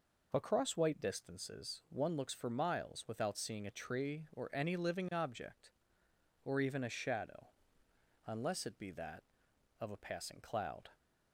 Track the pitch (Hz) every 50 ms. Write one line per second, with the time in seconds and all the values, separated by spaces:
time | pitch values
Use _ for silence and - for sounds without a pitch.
0 | _ _ _ _ _ _ - 139 - - 208 240 269 - - 170 160 160 147 -
1 | - 101 - - - - 87 85 - - 101 - - - - - - _ - 120
2 | 139 170 175 143 131 - - - - 123 117 127 156 175 165 117 73 - - -
3 | - - 113 - 113 104 101 - - - 110 107 104 98 - - - - 123 127
4 | 139 143 147 156 156 - - - 127 - - 139 147 170 180 180 170 170 175 190
5 | 185 180 175 170 165 139 117 - - - - _ - - _ _ _ _ _ _
6 | _ _ _ _ _ _ _ _ _ 131 135 139 135 131 127 139 127 117 - -
7 | - 135 123 107 90 - - - - - _ _ _ _ _ _ _ _ _ _
8 | _ _ _ _ _ - 110 113 120 160 185 - - 117 - _ 110 95 82 78
9 | 82 80 78 - _ _ _ _ _ _ _ _ _ _ _ _ - 104 104 -
10 | - - 98 87 - - - - - - - 110 95 78 57 - - - - _
11 | _ _ _ _ _ _